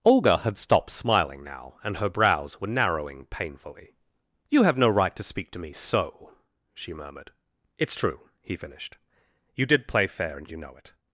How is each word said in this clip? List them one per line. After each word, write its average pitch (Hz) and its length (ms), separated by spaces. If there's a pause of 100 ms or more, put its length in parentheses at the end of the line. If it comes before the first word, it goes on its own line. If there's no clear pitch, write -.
Olga 208 340
had 104 200
stopped - 320
smiling 78 540
now 65 400
and 104 140
her 98 120
brows 87 500
were 98 80
narrowing 80 580
painfully. - 680 (560)
"You 285 140
have 156 140
no 123 120
right 98 260
to - 80
speak - 280
to 90 80
me 78 140
so," - 600 (400)
she - 200
murmured. 71 380 (460)
"It's - 180
true," - 340 (120)
he - 140
finished. - 440 (580)
"You 127 100
did 131 220
play 101 200
fair 76 300
and 76 120
you 82 60
know 69 220
it." - 160 (200)